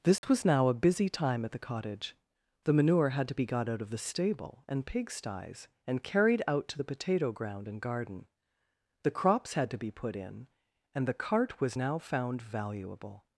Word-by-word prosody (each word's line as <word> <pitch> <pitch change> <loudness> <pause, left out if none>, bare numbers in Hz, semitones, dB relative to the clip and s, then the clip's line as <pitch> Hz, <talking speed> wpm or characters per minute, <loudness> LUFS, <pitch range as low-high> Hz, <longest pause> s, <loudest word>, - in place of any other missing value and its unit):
This 185 +4 +5
was 260 -5 +4
now 135 -7 +6
a 125 - +5
busy 175 - +4
time 130 -10 0
at 110 - -7
the 125 - -8
cottage. 110 -5 -7 0.5
The 150 - +4
manure 150 0 +6
had 135 -1 -1
to 140 - -6
be 130 - +1
got 120 0 -2
out 115 -1 -3
of 110 - -12
the 115 - -4
stable 175 - -3
and 135 -1 -3
pigsties, 125 - -7 0.2
and 130 0 -2
carried 220 +4 +5
out 145 -1 +1
to - - -7
the 140 - -3
potato 150 -1 0
ground 105 -1 -8
and 105 0 -9
garden; 120 -6 -6 0.7
the - - +3
crops 195 +6 +2
had 130 -7 0
to - - -4
be 110 - -6
put 110 0 -7
in, 100 +6 -11 0.4
and 135 -2 -1
the 130 - -1
cart 225 +4 +1
was 130 -1 0
now 135 +5 -1
found 125 -5 -3
valuable. 105 -2 -8
130 Hz, 195 wpm, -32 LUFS, 115-160 Hz, 0.7 s, now